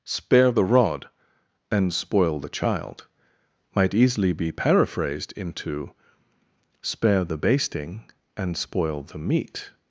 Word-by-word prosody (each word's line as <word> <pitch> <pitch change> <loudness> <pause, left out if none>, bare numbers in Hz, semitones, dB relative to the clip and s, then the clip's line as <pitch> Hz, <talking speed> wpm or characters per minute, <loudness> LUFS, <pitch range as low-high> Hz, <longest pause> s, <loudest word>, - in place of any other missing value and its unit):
"Spare 125 0 +4
the 120 - +3
rod, 120 +1 +3 0.6
and 95 -4 +1
spoil 85 -3 +1
the 75 +1 -9
child," - - -4 0.7
might 95 0 +3
easily 110 -5 +3
be 80 -1 -3
paraphrased - - +1
into 75 -4 -7 0.9
"Spare 100 -4 +1
the 80 -3 -5
basting, 110 - -1 0.2
and 90 -4 -4
spoil 80 -6 -2
the - - -13
meat." - - -3
95 Hz, 115 wpm, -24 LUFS, 80-110 Hz, 0.9 s, Spare